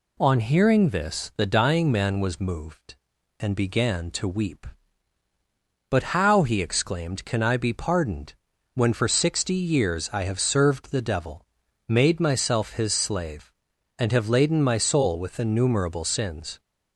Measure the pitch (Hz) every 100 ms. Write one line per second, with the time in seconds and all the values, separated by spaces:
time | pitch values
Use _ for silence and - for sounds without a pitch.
0 | _ _ 143 131 110 160 214 214 180 92
1 | 76 - - - 101 110 123 165 165 110
2 | 98 98 95 85 92 82 78 - - -
3 | _ _ _ _ 104 98 98 110 120 87
4 | 85 - 98 95 101 78 - - _ _
5 | _ _ _ _ _ _ _ _ _ 131
6 | - 175 202 208 131 107 82 - - 90
7 | 85 95 - 117 113 123 120 107 - 180
8 | 135 78 73 - _ _ _ - 120 110
9 | 117 - 170 - - 185 175 151 98 82
10 | - 104 98 95 - 143 143 135 - 135
11 | 117 92 82 76 _ _ _ _ - 113
12 | 143 165 165 127 - 117 104 - 110 -
13 | - 98 80 76 - _ _ _ _ -
14 | 117 120 110 123 151 160 139 113 - 151
15 | 117 85 92 - 113 110 127 110 90 85
16 | 80 - 101 78 78 - _ _ _